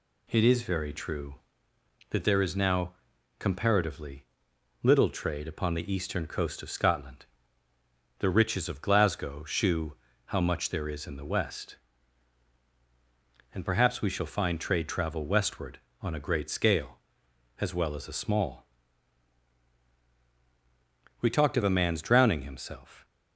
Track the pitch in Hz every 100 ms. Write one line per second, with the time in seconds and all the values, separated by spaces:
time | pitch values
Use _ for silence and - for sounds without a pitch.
0 | _ _ _ 113 117 123 104 82 76 73
1 | - 76 71 71 _ _ _ _ _ _
2 | _ 104 95 98 92 90 98 92 85 _
3 | _ _ _ _ 104 90 117 104 80 76
4 | 76 71 _ _ _ _ _ _ 123 139
5 | 98 - 82 73 73 - 90 85 90 98
6 | - 87 78 - 82 - - - 95 80
7 | 69 65 - _ _ _ _ _ _ _
8 | _ _ 95 92 110 95 85 73 - 101
9 | 104 - 71 71 78 - 98 82 78 -
10 | _ _ - 98 87 85 - 85 76 73
11 | 76 69 71 101 78 - - - _ _
12 | _ _ _ _ _ _ _ _ _ _
13 | _ _ _ _ _ 98 90 95 123 -
14 | 101 - 80 - 90 85 - 87 80 -
15 | 80 80 76 104 - - 67 - _ _
16 | 92 78 76 82 76 - 110 90 71 -
17 | _ _ _ _ _ - 95 87 80 73
18 | - - - 104 80 69 _ _ _ _
19 | _ _ _ _ _ _ _ _ _ _
20 | _ _ _ _ _ _ _ _ _ _
21 | _ _ 117 - 147 123 101 92 87 80
22 | - 123 123 78 67 67 - 71 - -
23 | _ _ _